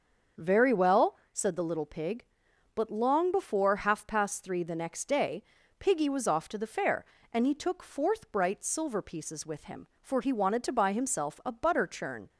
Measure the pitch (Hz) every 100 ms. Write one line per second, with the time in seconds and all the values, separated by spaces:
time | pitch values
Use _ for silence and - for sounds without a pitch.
0 | _ _ _ - 170 202 269 202 180 202
1 | 349 _ _ - 208 175 165 160 151 -
2 | 156 233 _ _ _ _ _ - 220 214
3 | 247 294 359 370 - 202 196 202 208 208
4 | - 214 202 - 185 180 165 165 165 -
5 | - 277 143 165 _ _ _ _ - 339
6 | 294 277 220 160 - 208 220 - 392 -
7 | - _ _ 233 254 294 349 349 - -
8 | 320 440 - 202 180 214 - - 320 208
9 | - 160 - 151 151 147 - - - _
10 | - 262 254 233 190 226 - 247 196 202
11 | 262 - 147 - - 233 320 320 190 -
12 | 156 117 95